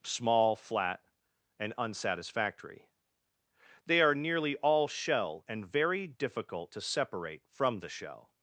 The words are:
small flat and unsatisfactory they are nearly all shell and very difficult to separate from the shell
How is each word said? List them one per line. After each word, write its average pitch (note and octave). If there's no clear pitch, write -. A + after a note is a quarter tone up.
small A2+
flat F#2+
and G#2+
unsatisfactory G2+
they E3+
are D3
nearly D#3
all D3+
shell F#2+
and A2
very E3+
difficult A2+
to -
separate F2+
from B2
the E2+
shell C2